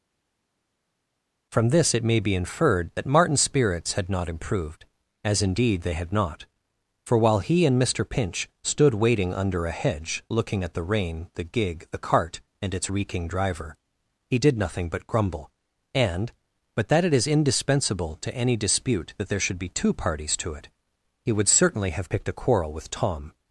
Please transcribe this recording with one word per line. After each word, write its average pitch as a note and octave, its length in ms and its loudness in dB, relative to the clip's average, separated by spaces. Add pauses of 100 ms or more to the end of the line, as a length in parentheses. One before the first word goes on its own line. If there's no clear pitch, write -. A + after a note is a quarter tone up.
(1500)
From A#2 180 2
this D#3 260 4
it - 80 0
may A2+ 160 4
be G2+ 160 0
inferred F2+ 580 0
that - 140 -6
Martin's D3+ 340 4
spirits F#2+ 520 0
had F2+ 160 -4
not F2+ 200 -2
improved, E2 560 -6 (400)
as G2+ 160 2
indeed G2 400 2
they F2 140 -2
had F2 180 -4
not; G2 320 -2 (600)
for A#2+ 100 4
while A2 220 4
he E3+ 260 4
and B2+ 140 4
Mister B2 260 0
Pinch - 440 -4 (140)
stood D3 300 4
waiting G#2 400 2
under F#2+ 320 0
a E2 60 -4
hedge, D#2+ 580 -4
looking A2 340 -2
at E2+ 120 -6
the F2 80 -4
rain, E2+ 500 -4
the F2+ 100 -6
gig, E2+ 460 -4
the - 80 -8
cart, - 440 0 (200)
and F#2+ 140 -2
its F#2 160 -4
reeking G2 400 -4
driver, F#2 480 -4 (520)
he B2 120 0
did C#3 180 4
nothing F2+ 300 -4
but F#2 180 -8
grumble; F#2+ 460 -2 (420)
and, G#2+ 380 -2 (420)
but A2 140 -2
that E3 160 4
it E3+ 100 2
is B2 140 2
indispensable C#3 880 0
to - 180 -10
any B2 220 0
dispute G2+ 600 -2
that G2 120 -6
there G2+ 120 -2
should F#2+ 180 -4
be F#2 100 -8
two - 260 0
parties D#2 420 -4
to - 160 -8
it, C#2+ 160 -14 (580)
he A#2+ 60 0
would G2+ 180 2
certainly G#2+ 400 4
have - 200 -6
picked - 200 -4
a F#2+ 100 -6
quarrel F2 340 0
with D#2 160 -10
Tom. D#2 440 -4 (180)